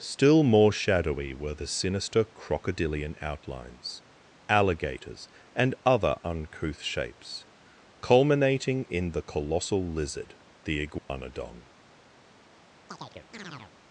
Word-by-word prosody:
Still 150 +3 +6
more 105 -6 +7
shadowy 80 -9 0
were 75 +3 -8
the - - -10
sinister 100 +4 0
crocodilian 80 -7 -5
outlines 65 -4 -10 0.5
alligators 100 -5 0 0.3
and 125 +1 +2
other 125 -3 +4
uncouth 80 -2 -7
shapes, - - -6 0.6
culminating 135 0 +4
in 85 -2 -3
the - - -4
colossal 85 +4 -3
lizard, 75 -3 -6 0.3
the 80 -2 -2
iguanodon. 65 -4 -10
85 Hz, 85 wpm, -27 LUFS, 75-115 Hz, 0.6 s, more